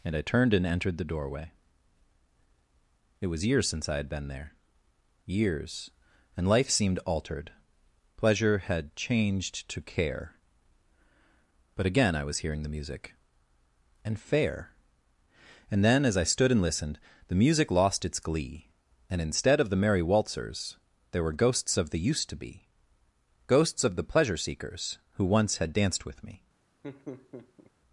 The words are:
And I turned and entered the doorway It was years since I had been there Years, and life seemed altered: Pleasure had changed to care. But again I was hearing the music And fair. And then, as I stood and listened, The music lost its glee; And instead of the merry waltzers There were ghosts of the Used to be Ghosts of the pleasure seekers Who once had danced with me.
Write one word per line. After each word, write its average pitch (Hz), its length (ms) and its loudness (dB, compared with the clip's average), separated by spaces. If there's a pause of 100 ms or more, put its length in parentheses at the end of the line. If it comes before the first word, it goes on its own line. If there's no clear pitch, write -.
And 82 120 -4
I 76 60 0
turned 120 320 2
and 90 120 4
entered 87 320 -2
the 90 60 -6
doorway 76 480 -6 (1700)
It 101 80 -4
was 82 180 -2
years 120 220 2
since 80 200 -4
I 73 100 -2
had 71 120 -6
been 73 180 -6
there 69 280 -12 (680)
Years, 90 680 -4 (440)
and 90 120 0
life 117 220 4
seemed 92 300 0
altered: 76 520 -6 (680)
Pleasure 107 400 2
had 85 380 -4
changed 101 760 -2
to - 100 -8
care. - 540 -4 (1400)
But 98 100 -2
again 95 300 2
I 73 80 -2
was 73 160 -6
hearing 76 240 -4
the 76 120 -6
music 73 380 -10 (880)
And 107 160 -4
fair. 95 520 -2 (960)
And 101 160 2
then, 127 180 6
as 110 140 2
I 87 60 2
stood 127 280 2
and 117 100 4
listened, 78 380 -2 (280)
The 90 80 -2
music 147 340 4
lost 92 360 2
its 85 140 -4
glee; 78 520 -6 (380)
And 90 120 -2
instead 131 380 2
of 123 100 2
the 98 60 0
merry 98 260 4
waltzers 82 760 -2 (340)
There 90 120 0
were 80 100 -2
ghosts 120 440 2
of 87 140 -2
the 85 80 -2
Used 120 300 -2
to - 60 -10
be 67 320 -16 (760)
Ghosts 151 380 4
of 92 140 0
the 90 60 -4
pleasure 120 340 2
seekers - 600 -8 (160)
Who 101 120 0
once 104 320 2
had 80 160 -2
danced 101 320 0
with - 180 -14
me. 98 200 -18 (1500)